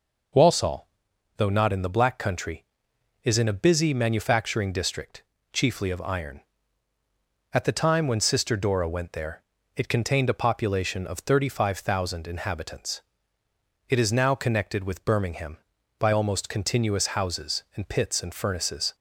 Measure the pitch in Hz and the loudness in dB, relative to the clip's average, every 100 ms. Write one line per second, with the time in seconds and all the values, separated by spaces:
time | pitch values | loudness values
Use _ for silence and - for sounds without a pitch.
0 | _ _ _ 131 165 - 87 69 _ _ | _ _ _ 6 6 6 -2 -4 _ _
1 | _ _ _ - 104 101 107 98 92 101 | _ _ _ -2 2 4 2 2 0 2
2 | 127 - 107 90 - 80 _ _ _ _ | 2 0 -6 -4 -8 -10 _ _ _ _
3 | _ _ 123 110 113 98 175 160 160 127 | _ _ 0 2 0 2 4 4 2 2
4 | 117 110 - 113 - 117 98 92 85 - | 2 0 2 0 2 -2 0 -2 -2 -6
5 | - - _ _ _ - 131 - 98 90 | -12 -18 _ _ _ -2 -2 0 -4 -4
6 | 87 92 73 69 _ _ _ _ _ _ | -4 -4 -6 -14 _ _ _ _ _ _
7 | _ _ _ _ _ 127 - - 160 160 | _ _ _ _ _ 0 0 0 2 2
8 | 151 110 - 131 - 107 101 95 85 87 | 2 0 2 0 0 0 2 2 0 -2
9 | 87 80 78 82 _ _ _ - - 120 | -6 -6 -8 -10 _ _ _ -8 -2 -2
10 | 110 139 127 117 117 110 107 95 92 95 | 2 2 2 2 0 2 0 0 -2 -4
11 | 90 90 - 139 139 - 104 95 - 95 | -6 -8 2 2 2 0 0 0 0 0
12 | 92 87 82 87 104 82 - - - - | -2 -6 -8 -6 -4 -6 -8 -10 -10 -10
13 | _ _ _ _ _ _ _ _ _ 123 | _ _ _ _ _ _ _ _ _ 0
14 | 107 120 131 135 127 110 95 104 95 90 | 2 2 2 0 0 0 0 -4 -4 -4
15 | - 107 92 80 78 85 _ _ _ _ | 0 0 0 -6 -12 -14 _ _ _ _
16 | 107 107 104 98 - 107 - 123 113 98 | 2 2 2 -2 -4 -6 -2 0 0 0
17 | - 110 95 82 73 - _ - 98 - | -2 -2 -2 -4 -6 -8 _ -12 -6 -4
18 | 113 - 87 - 107 90 - 73 - - | -2 -4 -6 -6 -4 -2 -6 -4 -6 -6